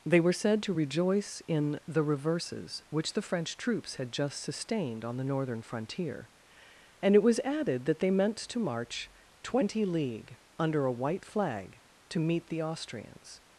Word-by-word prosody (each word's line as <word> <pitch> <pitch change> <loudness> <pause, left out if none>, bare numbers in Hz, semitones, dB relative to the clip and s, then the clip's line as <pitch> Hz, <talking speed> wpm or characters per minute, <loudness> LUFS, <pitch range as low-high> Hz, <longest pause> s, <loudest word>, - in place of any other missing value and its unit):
They 170 +3 +8
were 175 +2 +5
said 210 +4 +3
to 200 - 0
rejoice 175 +6 +1
in 150 -2 0
the 160 -2 +2
reverses 160 +3 -2
which 155 +1 -1
the 220 - 0
French 180 -5 -3
troops 235 - -2
had 125 -3 -7
just 145 -1 -1
sustained 150 - -3
on 120 +2 -5
the 130 - -3
northern 135 -4 -2
frontier, 110 -2 -7 0.7
and 195 +2 +7
it 210 - +11
was 235 +1 +6
added 270 - 0
that 160 -1 +2
they 190 - +3
meant 195 +3 +3
to 245 - -4
march 120 - -3 0.3
twenty 220 -3 +2
league 135 - -2 0.2
under 155 -4 +2
a 130 - +2
white 140 +10 -2
flag 155 - -3 0.3
to 180 - -1
meet 165 +1 +1
the 165 -1 -3
Austrians. 160 0 -8
160 Hz, 170 wpm, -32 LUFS, 135-195 Hz, 0.7 s, it